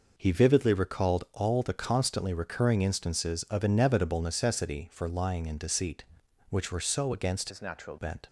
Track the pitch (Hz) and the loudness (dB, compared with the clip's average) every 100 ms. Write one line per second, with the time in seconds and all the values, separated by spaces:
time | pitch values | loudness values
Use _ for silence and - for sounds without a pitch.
0 | _ _ 98 87 127 139 117 95 92 - | _ _ 0 6 8 8 6 2 0 0
1 | 92 90 - - 104 123 120 - - 123 | 2 2 -2 -4 0 0 -2 -6 0 0
2 | 127 98 95 85 85 - 120 107 95 98 | 0 -2 -2 -4 -6 0 2 4 2 0
3 | 85 80 85 82 - 101 104 104 131 117 | -4 -2 -2 -4 -4 -2 2 4 4 2
4 | 82 85 82 - 120 - 104 71 95 - | 2 0 -2 0 -2 -2 -4 -6 -10 -8
5 | 85 87 92 90 80 78 82 - 90 71 | -4 -2 -2 -2 -4 -6 -4 -2 -4 -6
6 | - - _ _ - 98 - 87 - - | -16 -20 _ _ -6 -4 -4 -4 -2 -2
7 | 139 113 92 92 - 98 98 82 - 76 | -2 -2 -2 -2 -6 -8 -10 -10 -12 -8
8 | 80 82 - | -8 -8 -12